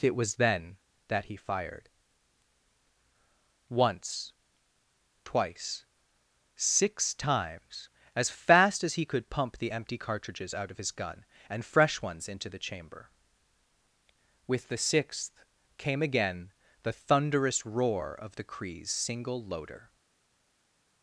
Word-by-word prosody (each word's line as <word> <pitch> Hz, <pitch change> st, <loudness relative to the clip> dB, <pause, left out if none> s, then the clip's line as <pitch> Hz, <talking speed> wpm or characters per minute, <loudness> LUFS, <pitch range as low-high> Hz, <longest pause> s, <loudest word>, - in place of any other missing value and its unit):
It 130 Hz, -3 st, +4 dB
was 115 Hz, -4 st, 0 dB
then 100 Hz, -7 st, +2 dB, 0.3 s
that 100 Hz, -, -1 dB
he 105 Hz, +1 st, -10 dB
fired. 100 Hz, -, -6 dB, 1.8 s
Once, 120 Hz, -7 st, +1 dB, 0.9 s
twice -, -, -2 dB, 0.8 s
six 205 Hz, +2 st, +4 dB
times, -, -, -2 dB, 0.3 s
as -, -, +3 dB
fast 185 Hz, +4 st, +8 dB
as 170 Hz, -4 st, +1 dB
he 165 Hz, -, 0 dB
could 135 Hz, -5 st, -3 dB
pump 135 Hz, -6 st, -2 dB
the 115 Hz, -1 st, -4 dB
empty 115 Hz, +1 st, -6 dB
cartridges 105 Hz, -5 st, -6 dB
out 100 Hz, -1 st, -6 dB
of -, -, -19 dB
his -, -, -2 dB
gun -, -, -9 dB, 0.3 s
and 110 Hz, +4 st, -6 dB
fresh 155 Hz, 0 st, +6 dB
ones 85 Hz, +2 st, -7 dB
into 100 Hz, -1 st, -7 dB
the 95 Hz, -, -12 dB
chamber. 85 Hz, -5 st, -10 dB, 1.4 s
With 125 Hz, -1 st, -2 dB
the 120 Hz, -, -3 dB
sixth 155 Hz, +5 st, +1 dB, 0.3 s
came 140 Hz, 0 st, -1 dB
again 95 Hz, -, 0 dB, 0.3 s
the 115 Hz, -, -2 dB
thunderous 140 Hz, -2 st, +3 dB
roar 115 Hz, 0 st, -1 dB
of -, -, -14 dB
the -, -, -8 dB
Cree's -, -, -9 dB
single 120 Hz, 0 st, -2 dB
loader. 85 Hz, -6 st, -10 dB
120 Hz, 120 wpm, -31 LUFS, 100-135 Hz, 1.8 s, fast